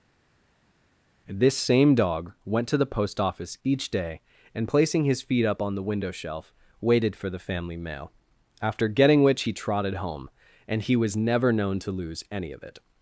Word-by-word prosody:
This 130 +7 +3
same 135 +3 +6
dog 85 -7 0
went 115 +4 -1
to 145 - +2
the 140 - +3
post 105 -3 -4
office 90 -3 -3
each 135 0 -1
day, 85 -4 -4 0.3
and 110 0 -3
placing 155 +2 +3
his 130 -2 +1
feet 130 -3 +1
up 105 -1 0
on 100 -1 -3
the 100 - -5
window 100 -2 -3
shelf, 80 -3 -10 0.3
waited 115 -3 +2
for 95 - -6
the 95 -1 -9
family 85 -2 -6
mail, 80 -5 -10 0.5
after 110 +1 0
getting 140 +6 +6
which 135 -1 +4
he 115 - -2
trotted 100 -1 -3
home, 75 -9 -8 0.4
and 110 0 -2
he 125 - +2
was 110 -3 +1
never 120 +2 +2
known 100 -3 -1
to 100 - -6
lose 85 -4 -7
any - - -7
of - - -14
it. - - -17
105 Hz, 185 wpm, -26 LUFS, 95-125 Hz, 0.5 s, same